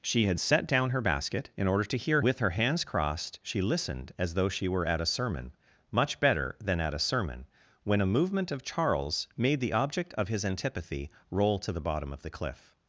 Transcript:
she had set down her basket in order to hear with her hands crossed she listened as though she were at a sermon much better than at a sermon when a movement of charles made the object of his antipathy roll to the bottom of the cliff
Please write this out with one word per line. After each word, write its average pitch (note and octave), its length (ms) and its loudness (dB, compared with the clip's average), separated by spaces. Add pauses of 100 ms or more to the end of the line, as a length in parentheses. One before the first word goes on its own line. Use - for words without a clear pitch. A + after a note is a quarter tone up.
she A#2 240 2
had F2+ 140 2
set D#3+ 280 2
down B2+ 260 0
her B2+ 100 -2
basket E2+ 560 -2
in G2 100 0
order G2 160 4
to B2 140 -2
hear D#3 240 2
with B2+ 180 2
her G2+ 120 2
hands A#2+ 340 0
crossed D2+ 580 -2
she - 180 -2
listened F#2 560 -2
as F2 180 -2
though F#2+ 140 2
she F#2+ 200 -2
were F2+ 180 0
at D#2+ 140 0
a E2 60 0
sermon D#2+ 460 -4 (380)
much B2 300 -2
better E2 400 2
than F#2+ 180 0
at D#2 160 0
a D#2 40 -4
sermon D2+ 460 -2 (380)
when G2+ 180 4
a F#2+ 60 4
movement F#3 440 2
of C3+ 120 -6
charles D#2+ 640 0 (100)
made B2+ 240 2
the A2+ 120 0
object C#3+ 420 0
of G2 140 -2
his G#2 160 -2
antipathy F2 640 -4 (200)
roll G2+ 280 4
to G2 140 -4
the E2 80 -2
bottom D2 320 -2
of C#2 100 -10
the D#2+ 80 -8
cliff - 440 -8 (140)